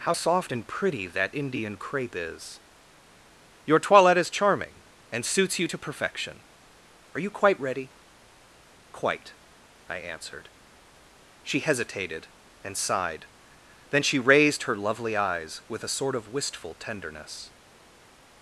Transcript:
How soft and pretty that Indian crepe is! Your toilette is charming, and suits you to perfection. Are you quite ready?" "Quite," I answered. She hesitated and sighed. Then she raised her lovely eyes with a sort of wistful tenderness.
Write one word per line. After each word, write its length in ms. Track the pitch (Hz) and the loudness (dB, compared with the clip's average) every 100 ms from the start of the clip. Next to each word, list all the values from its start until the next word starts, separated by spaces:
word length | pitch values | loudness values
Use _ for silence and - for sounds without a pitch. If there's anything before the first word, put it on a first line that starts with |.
How 120 | - | 0
soft 420 | 170 165 180 175 | 0 2 2 0
and 160 | 123 - | -6 -6
pretty 400 | - 196 131 92 | -2 -2 -2 -4
that 260 | 92 98 | -2 -2
Indian 460 | 139 139 123 110 101 | -2 -4 -4 -6 -8
crepe 360 | - 139 123 | -6 -6 -4
is! 440 | 92 82 80 - - - - - - - - - - - - | -6 -8 -10 -16 -18 -20 -20 -20 -20 -20 -20 -20 -20 -20 -12
Your 140 | - 156 | 2 2
toilette 400 | - 196 180 180 | 8 10 10 6
is 100 | 160 | 2
charming, 540 | - 202 151 80 - - - - | 2 2 2 -2 -12 -20 -20 -8
and 140 | 120 | -6
suits 320 | - - 185 - | -2 0 0 0
you 100 | 165 | -4
to 120 | 165 | -4
perfection. 640 | - 135 - - 80 - - - - - - - - | -10 -4 -4 -4 -10 -12 -20 -20 -20 -20 -20 -20 -12
Are 60 | 135 | -6
you 100 | 196 | -6
quite 300 | - 202 196 | 2 2 2
ready?" 320 | 135 131 131 - - - - - - - - - - | -4 -6 -10 -18 -20 -20 -20 -20 -20 -20 -20 -20 -20
"Quite," 440 | - 120 82 - - - - - - - | -4 -2 -2 -8 -20 -20 -20 -20 -20 -10
I 120 | 90 | -10
answered. 500 | 85 80 - - - - - - - - - - - - | -8 -12 -12 -14 -18 -20 -20 -20 -20 -20 -20 -20 -20 -18
She 180 | - 143 | -4 -2
hesitated 680 | 160 127 110 104 92 80 - - - - | 0 0 -2 -6 -6 -8 -12 -20 -20 -16
and 160 | 98 98 | -10 -6
sighed. 500 | - 104 87 80 - - - - - - - | 0 0 0 -6 -14 -20 -20 -20 -20 -20 -2
Then 120 | 143 | 0
she 160 | - 127 | 2 2
raised 460 | 120 143 147 143 | 8 8 8 2
her 100 | - | -4
lovely 400 | 104 101 117 117 | -2 -2 -2 -2
eyes 460 | 104 98 85 80 - - | -2 0 -2 -6 -14 -10
with 160 | 113 | -10
a 120 | 113 - | -6 -4
sort 200 | 135 127 | -2 -4
of 100 | 101 | -6
wistful 480 | 135 - - 85 | -6 -6 -8 -14
tenderness. 800 | - - 104 82 78 76 - - - - - - - - - - - | -12 -10 -10 -10 -12 -14 -14 -16 -20 -20 -20 -20 -20 -20 -20 -20 -20